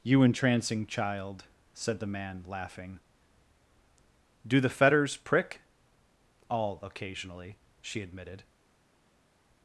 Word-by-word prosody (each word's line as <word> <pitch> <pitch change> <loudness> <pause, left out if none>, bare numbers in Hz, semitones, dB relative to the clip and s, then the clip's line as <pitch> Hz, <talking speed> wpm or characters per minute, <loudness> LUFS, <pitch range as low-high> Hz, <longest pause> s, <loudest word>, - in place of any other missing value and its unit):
You 135 +3 +7
entrancing 120 -3 +3
child," 100 -2 -5 0.3
said 115 -1 -4
the 110 - -6
man, 95 -2 -8
laughing. 95 -1 -10 1.5
Do 135 +4 +6
the 130 -1 +2
fetters 140 +2 +5
prick?" 140 - 0 0.9
all 110 -5 -2
Occasionally," 95 -1 -11 0.2
she 110 - -7
admitted. 95 0 -14
100 Hz, 95 wpm, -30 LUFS, 95-120 Hz, 1.5 s, You